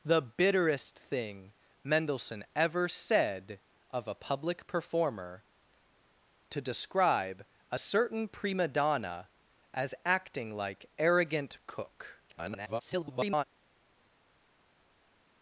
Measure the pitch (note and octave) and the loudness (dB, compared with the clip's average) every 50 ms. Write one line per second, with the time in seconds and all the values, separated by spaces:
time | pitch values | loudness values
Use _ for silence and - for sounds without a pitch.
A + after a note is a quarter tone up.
0 | _ D3 E3 D#3+ C#3 A#2 - - F3+ G3 G3 F#3+ F3 D#3+ D3 C3 - - - - | _ 4 2 2 2 -2 0 2 4 4 6 4 4 4 2 2 0 -4 -4 -8
1 | - - D3 B2+ A2+ G#2+ G2+ G2 F#2+ G2+ - _ _ _ _ _ _ C3+ D3+ D#3+ | -8 -4 -4 -2 -2 -4 -8 -12 -16 -20 -20 _ _ _ _ _ _ 2 2 2
2 | D#3+ D3 C#3+ B2 - - A2+ G#2 G2+ _ _ D3 E3 E3 D#3 F3+ F3+ F3 - - | 2 0 -2 -2 -4 -6 -8 -10 -12 _ _ 0 0 2 2 0 -2 0 -2 -4
3 | - - A3+ F#3+ C#3+ A2 G2 F#2+ F#2+ G2 G#2 F#2+ _ _ _ _ _ _ - B2+ | 0 2 4 4 4 2 -2 -6 -8 -12 -14 -14 _ _ _ _ _ _ -6 -6
4 | G#2+ A2 G2 _ - - C#3 C#3 D3 E3+ F3 - - - - E3+ - - - E3 | -4 -4 -8 _ -4 -4 -4 -2 -2 -4 -4 -4 -8 -4 -4 -4 -4 0 0 2
5 | E3 D3 A#2 G2 F2+ F2+ F2+ F#2+ _ _ _ _ _ _ _ _ _ _ _ _ | 2 2 0 -4 -10 -10 -12 -14 _ _ _ _ _ _ _ _ _ _ _ _
6 | _ _ _ _ _ _ _ _ _ _ - D3 B2+ B2+ A#2+ - - - - F#3+ | _ _ _ _ _ _ _ _ _ _ -6 -4 -2 0 0 0 0 2 4 4
7 | F#3 E3 C3 G#2+ F#2+ F#2+ F#2+ F#2+ - _ _ _ _ _ C3 C3+ - - - G#3 | 6 6 6 4 2 -2 -6 -10 -14 _ _ _ _ _ 0 0 2 4 4 4
8 | A#3+ - A3+ A3+ A3 G#3 - - - G3+ F#3+ F#3 F3 D3+ B2 D3 C#3+ D3+ D3 B2+ | 2 2 -2 -4 -6 -6 -8 -4 -2 -2 2 2 0 2 2 2 2 2 2 0
9 | G#2+ F2+ F2 F2 F#2+ _ _ _ _ _ _ _ _ _ - B2+ C3+ C#3 - - | -2 -4 -8 -8 -12 _ _ _ _ _ _ _ _ _ -4 -4 -4 -4 -4 -4
10 | _ F3 F#3 F#3+ - - - C#3 A#2 A2 G#2+ G#2 G2+ G2 G2 _ - _ _ - | _ 2 2 2 0 -6 -8 -6 -6 -4 -4 -2 -2 -4 -4 _ -16 _ _ 2
11 | D#3 E3 F3 F3+ F3 D3 D3+ D3+ C#3+ C3 - - _ - - - G#2 - _ _ | 4 6 6 4 4 2 -2 -4 -4 -6 -12 -16 _ -10 -8 -8 -10 -10 _ _
12 | - - - _ _ _ - - E2+ F#2 G#2+ G2 G#2 G#2 A2 A#2 - - - F#3 | -18 -18 -18 _ _ _ -12 -10 -8 -8 -6 -8 -6 -6 -6 -4 -4 -2 -2 -4
13 | E3 D3+ C3 B2+ - G#2 C#3 D3+ C3+ _ _ _ _ _ _ _ _ _ _ _ | -4 -4 -4 -2 -2 0 0 -2 -2 _ _ _ _ _ _ _ _ _ _ _
14 | _ _ _ _ _ _ _ _ _ _ _ _ _ _ _ _ _ _ _ _ | _ _ _ _ _ _ _ _ _ _ _ _ _ _ _ _ _ _ _ _
15 | _ _ _ _ _ _ _ _ | _ _ _ _ _ _ _ _